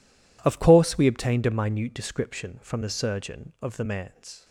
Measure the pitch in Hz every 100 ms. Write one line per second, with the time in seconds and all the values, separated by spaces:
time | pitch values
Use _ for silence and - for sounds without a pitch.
0 | _ _ _ _ - - - 165 165 -
1 | 135 120 127 120 120 110 107 107 117 -
2 | - - - - 95 - - 117 107 -
3 | 113 98 - - 127 _ 131 113 110 98
4 | 90 _ - - _